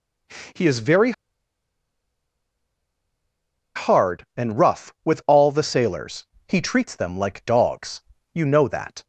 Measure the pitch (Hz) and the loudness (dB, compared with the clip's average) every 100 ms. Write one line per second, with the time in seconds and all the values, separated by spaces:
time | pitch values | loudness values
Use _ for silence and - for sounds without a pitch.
0 | _ _ _ - - - 175 120 110 180 | _ _ _ -20 -20 -2 0 0 2 2
1 | 247 214 _ _ _ _ _ _ _ _ | 2 -2 _ _ _ _ _ _ _ _
2 | _ _ _ _ _ _ _ _ _ _ | _ _ _ _ _ _ _ _ _ _
3 | _ _ _ _ _ _ _ - - 175 | _ _ _ _ _ _ _ -8 2 2
4 | 95 87 _ - 120 107 160 - - _ | 2 -4 _ -8 -6 2 0 0 -14 _
5 | - 156 - 147 143 143 143 139 117 82 | -4 -2 4 4 4 0 -2 -2 -2 -4
6 | 57 - _ _ _ 185 - 254 - - | -12 -18 _ _ _ -4 0 -2 -4 -6
7 | 90 90 101 - - 117 90 65 - - | -8 -4 -6 -6 0 2 2 -2 -14 -16
8 | _ _ _ 165 147 143 123 - - - | _ _ _ -4 0 2 0 -4 -10 -16